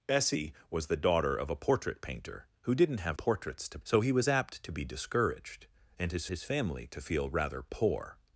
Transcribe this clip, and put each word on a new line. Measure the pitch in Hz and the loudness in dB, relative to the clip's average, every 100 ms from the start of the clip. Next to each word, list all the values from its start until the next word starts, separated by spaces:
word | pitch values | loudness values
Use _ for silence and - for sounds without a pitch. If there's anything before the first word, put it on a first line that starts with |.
| - | 2
Bessie | 139 - - 78 - - | 2 2 0 -4 -10 -4
was | 82 80 | -4 0
the | 80 | 2
daughter | 92 85 73 | 4 6 4
of | 60 69 | 0 -2
a | |
portrait | 73 - 135 - - | -2 2 2 0 -6
painter, | - 62 - - - _ | -8 -8 -10 -12 -16 _
who | - | -2
didn't | 127 170 120 | 4 4 2
have | 82 | -2
portraits | 76 - 107 - - - | 0 0 0 -4 -8 -10
to | - | -10
so | - 110 | 2 4
he | 120 | 6
was | 127 127 | 4 4
apt | 135 127 - | 2 0 -10
to | - | -8
be | 76 | -6
discouraged, | 65 64 - 120 104 - - - - _ _ - | -6 -8 -2 0 0 -2 -12 -18 -20 _ _ -6
and | 90 | -4
his | 87 - | -2 -4
his | 87 | -6
family | - 143 104 65 60 | -2 -2 0 -4 -8
to | 76 | -10
feel | - 76 69 | -2 0 0
rather | 80 76 67 | 0 -2 -4
poor. | - - 110 67 - - _ | -10 0 2 2 -6 -16 _